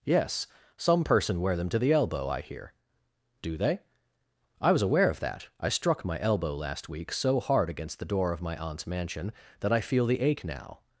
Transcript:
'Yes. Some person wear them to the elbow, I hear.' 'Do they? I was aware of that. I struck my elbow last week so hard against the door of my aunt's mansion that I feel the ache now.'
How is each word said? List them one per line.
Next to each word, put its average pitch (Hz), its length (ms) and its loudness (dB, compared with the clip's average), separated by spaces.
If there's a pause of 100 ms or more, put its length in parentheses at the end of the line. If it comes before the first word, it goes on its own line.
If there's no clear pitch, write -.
'Yes. - 440 0 (300)
Some 170 260 4
person 98 380 4
wear 92 140 2
them 87 140 0
to 113 100 0
the 131 120 2
elbow, 78 360 2
I 69 140 -2
hear.' - 320 -12 (680)
'Do 82 160 -4
they? 131 220 0 (800)
I 160 120 4
was 139 120 4
aware 139 260 4
of 78 120 -4
that. - 260 -6 (120)
I - 100 -2
struck - 360 0
my 85 140 0
elbow 85 360 0
last 71 340 -6
week 82 220 -6
so 131 280 0
hard 107 300 2
against 80 280 -8
the - 80 -8
door 92 260 0
of 85 100 -4
my 82 160 -2
aunt's 80 280 -6
mansion 87 460 -4 (300)
that 104 120 2
I 117 80 2
feel 123 240 2
the 123 140 2
ache 147 240 0
now.' - 380 -10 (180)